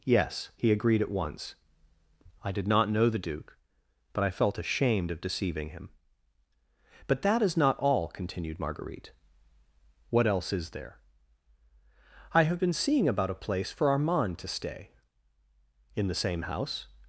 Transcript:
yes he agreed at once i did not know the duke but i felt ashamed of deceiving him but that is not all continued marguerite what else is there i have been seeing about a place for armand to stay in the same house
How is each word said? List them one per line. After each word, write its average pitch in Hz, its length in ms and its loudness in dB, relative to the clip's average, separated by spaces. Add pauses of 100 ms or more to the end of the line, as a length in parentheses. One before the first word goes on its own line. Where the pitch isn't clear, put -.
yes 110 540 0
he 113 140 2
agreed 110 300 4
at 104 100 -2
once 82 440 -6 (880)
i 101 80 -4
did 92 160 -2
not 107 220 4
know 110 180 4
the 110 120 0
duke 76 360 -6 (580)
but 98 100 0
i 98 80 2
felt 104 260 2
ashamed 98 540 0
of 82 100 -6
deceiving 80 480 -4
him 78 220 -12 (1160)
but - 160 0
that 220 200 2
is 185 160 2
not 139 220 4
all 127 280 0
continued 82 520 -6
marguerite - 520 -8 (960)
what 117 160 4
else 98 280 0
is 85 160 -4
there 65 320 -14 (1300)
i 165 120 4
have 170 160 0
been 180 120 2
seeing 247 380 2
about 95 200 0
a - 140 -6
place 98 280 -2
for 147 180 2
armand 139 480 0
to - 100 -12
stay - 440 -10 (1040)
in 101 120 2
the 90 60 0
same 87 300 -2
house 87 440 -6 (200)